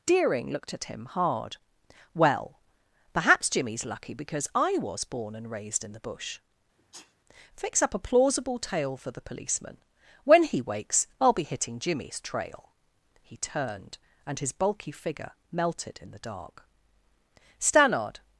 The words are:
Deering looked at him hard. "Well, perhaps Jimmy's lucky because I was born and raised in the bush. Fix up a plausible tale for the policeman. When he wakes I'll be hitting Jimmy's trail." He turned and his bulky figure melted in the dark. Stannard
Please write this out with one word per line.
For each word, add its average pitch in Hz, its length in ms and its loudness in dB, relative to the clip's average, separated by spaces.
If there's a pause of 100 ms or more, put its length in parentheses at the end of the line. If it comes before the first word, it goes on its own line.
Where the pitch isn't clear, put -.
Deering 190 460 4
looked - 220 -6
at - 120 -10
him - 200 -10
hard. 127 520 -2 (580)
"Well, 151 440 4 (540)
perhaps 214 380 4
Jimmy's 117 340 -2
lucky 113 300 -8
because 147 400 -6
I 349 240 2
was 107 240 -4
born 110 320 -6
and 113 160 -10
raised 107 320 -6
in 104 80 -12
the 110 100 -16
bush. - 380 -10 (1160)
Fix - 260 0
up - 140 2
a 196 40 -2
plausible 254 600 2
tale 139 380 -2
for 127 160 -8
the - 80 -14
policeman. - 600 -8 (440)
When 330 180 10
he 180 180 0
wakes 107 460 -2 (140)
I'll 262 120 6
be 165 120 0
hitting - 340 -6
Jimmy's 143 420 -4
trail." - 520 -8 (500)
He - 140 -18
turned 107 640 -6 (280)
and 143 140 -6
his 135 120 -2
bulky 202 380 0
figure - 420 -8 (200)
melted 170 480 -2
in 90 100 -16
the - 80 -18
dark. - 480 -12 (920)
Stannard 175 640 4 (180)